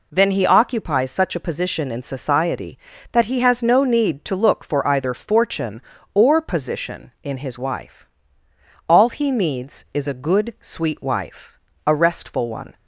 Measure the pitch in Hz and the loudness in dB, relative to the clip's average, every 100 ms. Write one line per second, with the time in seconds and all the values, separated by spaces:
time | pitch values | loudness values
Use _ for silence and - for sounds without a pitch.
0 | _ 156 196 196 185 196 233 233 - 143 | _ 0 2 2 4 4 4 -4 -2 -2
1 | 131 - 185 175 - 151 180 - 139 120 | 0 0 -2 -2 -6 -4 -4 -2 -4 -4
2 | - 131 - 147 170 131 87 - - - | -6 -4 0 0 0 -4 -8 -12 -20 -20
3 | - 240 202 254 247 247 233 254 269 233 | -2 -2 0 2 2 2 2 2 4 2
4 | 214 143 - 190 220 - - 143 - 139 | 2 -2 -4 0 2 0 -2 -2 0 0
5 | 127 123 - 214 233 - 117 110 - - | -2 -6 0 0 2 -2 -6 -8 -18 -20
6 | _ - 247 311 320 170 127 101 - 90 | _ 2 4 4 0 -4 -2 -6 -6 -10
7 | 120 _ 139 131 135 120 131 104 57 - | -16 _ -8 -6 -6 -6 -6 -6 -10 -20
8 | _ _ _ _ _ _ _ _ - 175 | _ _ _ _ _ _ _ _ 4 6
9 | 233 - 285 254 170 127 131 - - 143 | 6 2 -2 0 0 -2 -6 -8 -4 -4
10 | 143 127 139 196 214 - - - 160 - | -4 -6 0 0 0 -8 -10 -2 -2 -2
11 | 135 110 87 - - _ _ _ - 151 | -4 -4 -4 -14 -20 _ _ _ 0 2
12 | 165 - - 135 120 110 104 - | 2 0 -4 -4 -4 -6 -12 -20